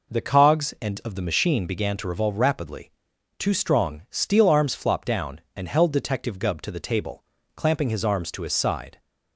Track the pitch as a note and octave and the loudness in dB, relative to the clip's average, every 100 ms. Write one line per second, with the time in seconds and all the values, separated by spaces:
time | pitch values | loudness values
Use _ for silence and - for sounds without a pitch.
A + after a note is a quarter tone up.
0 | _ A#2 - C#3+ D3 D#3 D3 - A2 G2 | _ -6 2 6 6 4 -2 -6 -6 -4
1 | A2+ F#2+ F2+ - - B2+ F2+ F#2+ G2+ G2+ | -6 -4 -2 0 2 0 -2 -2 -2 -2
2 | F#2 F2 G#2+ G2+ C3 - D#2+ D2 - _ | -4 0 -2 2 0 0 -8 -10 -14 _
3 | _ _ _ _ G3+ G3 - C3+ E2+ D#2 | _ _ _ _ -2 -2 2 2 2 -4
4 | - - - G#3 G3+ D3+ C#3+ - A#2 F#2 | -12 -8 0 4 6 4 2 -2 -2 0
5 | - G#2+ D2 C#2+ _ - F2+ D3 E3+ C#3 | 0 -2 -4 -10 _ -10 -2 2 2 2
6 | - C3+ A#2+ F#2+ G#2+ D#2+ - F2 - A2+ | -2 -4 -4 -2 -4 -2 -8 -10 -2 -2
7 | D#2+ - _ _ _ - D#3 D#3+ C3 A2 | -2 -12 _ _ _ -4 -2 0 -2 0
8 | G#2+ G2 E2 - E2 - A#2+ D2+ C2 - | 0 0 -2 -8 -6 -2 -2 -4 -10 -20
9 | _ _ _ | _ _ _